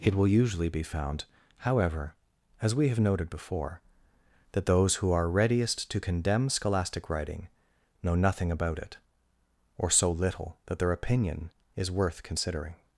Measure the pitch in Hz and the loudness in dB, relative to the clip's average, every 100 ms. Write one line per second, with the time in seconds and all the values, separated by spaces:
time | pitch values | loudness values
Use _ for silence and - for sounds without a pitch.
0 | 110 98 98 107 123 87 85 80 82 80 | 2 4 4 6 4 0 -2 -2 -4 -4
1 | 71 76 - _ _ _ 123 127 87 78 | -4 -6 -10 _ _ _ 0 2 2 -2
2 | 76 _ _ _ _ _ 110 123 147 117 | -8 _ _ _ _ _ -2 2 2 4
3 | 104 95 82 82 - 90 73 85 _ _ | 2 2 -2 -8 -8 -6 -6 -8 _ _
4 | _ _ _ _ _ 98 92 90 95 - | _ _ _ _ _ -2 4 4 4 2
5 | 95 85 85 92 113 120 117 - - 104 | 2 2 2 2 4 2 0 -4 -4 -4
6 | 95 87 90 107 135 - 104 98 90 - | -2 -2 2 2 0 -2 0 0 -2 -8
7 | - 78 73 82 85 _ _ _ _ _ | -6 -4 -4 -10 -14 _ _ _ _ _
8 | 90 87 95 - 87 82 85 78 - - | 0 4 2 2 -2 0 -2 -4 -10 -18
9 | _ _ _ _ _ _ _ - 87 - | _ _ _ _ _ _ _ -6 2 2
10 | 90 82 92 - 85 - - - 87 87 | 2 2 -2 -2 -12 -14 -10 -2 0 0
11 | - 123 95 78 82 _ _ - 92 90 | 0 0 0 -4 -10 _ _ -6 -4 0
12 | 90 - - 80 - 82 78 87 _ | 0 -2 -8 -4 -4 -4 -8 -14 _